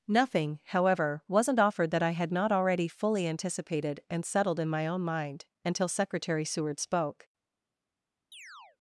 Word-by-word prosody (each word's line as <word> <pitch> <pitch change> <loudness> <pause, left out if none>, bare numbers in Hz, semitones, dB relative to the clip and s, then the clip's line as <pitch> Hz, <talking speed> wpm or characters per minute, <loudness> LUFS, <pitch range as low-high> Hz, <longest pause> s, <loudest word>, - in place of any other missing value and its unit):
Nothing, 205 - +2
however, 180 -6 +2
wasn't 230 +6 +3
offered 200 -6 +4
that 170 0 +2
I 165 - +3
had 170 0 -2
not 190 +5 +1
already 185 -3 +3
fully 205 +1 -1
anticipated 160 -3 -4
and 170 -1 -3
settled 190 -4 +1
in 160 - 0
my 155 0 -1
own 180 +3 -2
mind, 160 -3 -4 0.2
until 180 +1 0
Secretary 175 -4 -1
Seward 150 -2 -3
spoke. 165 -5 -2
175 Hz, 140 wpm, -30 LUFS, 160-190 Hz, 0.2 s, offered